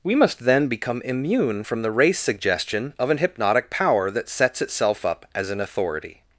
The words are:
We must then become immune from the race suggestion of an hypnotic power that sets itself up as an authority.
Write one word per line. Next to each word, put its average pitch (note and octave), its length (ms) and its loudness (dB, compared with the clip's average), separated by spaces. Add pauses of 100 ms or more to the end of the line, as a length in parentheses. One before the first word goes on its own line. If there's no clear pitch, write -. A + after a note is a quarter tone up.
We G3+ 120 0
must C#4 300 4
then C3+ 220 6
become A#2+ 360 -4
immune C3 600 -2
from A2+ 200 -4
the A2 100 0
race D3 280 4
suggestion G#2 800 -2
of B2+ 120 0
an D3+ 80 2
hypnotic A#2+ 520 0
power A2 420 2
that A2 180 -6
sets - 320 0
itself - 420 -2
up E2+ 220 -4 (100)
as F#2+ 140 -4
an G2+ 100 -4
authority. F2+ 640 -6 (160)